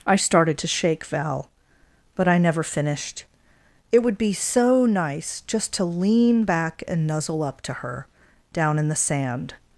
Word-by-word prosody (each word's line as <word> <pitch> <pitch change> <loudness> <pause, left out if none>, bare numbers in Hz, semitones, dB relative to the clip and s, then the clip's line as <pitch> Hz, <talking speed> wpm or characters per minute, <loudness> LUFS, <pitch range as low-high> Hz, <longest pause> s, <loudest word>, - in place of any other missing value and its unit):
I 195 - +5
started 165 -5 +3
to 170 - -4
shake 165 -1 0
Val. - - -5 0.7
But 185 -1 0
I 175 -1 +6
never 165 -2 +2
finished. 150 -1 -4 0.7
It 235 +1 +6
would 240 -4 0
be 215 -2 0
so 250 +7 +3
nice 165 -9 -2
just 225 -2 -2
to 190 - 0
lean 225 +7 +3
back 165 -4 -2
and 165 -4 -2
nuzzle 155 +1 -3
up 135 -3 -7
to - - -7
her, - - -10 0.5
down 155 -2 +1
in 150 0 0
the 155 - -2
sand. 135 -5 -1
170 Hz, 165 wpm, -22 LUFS, 155-200 Hz, 0.7 s, I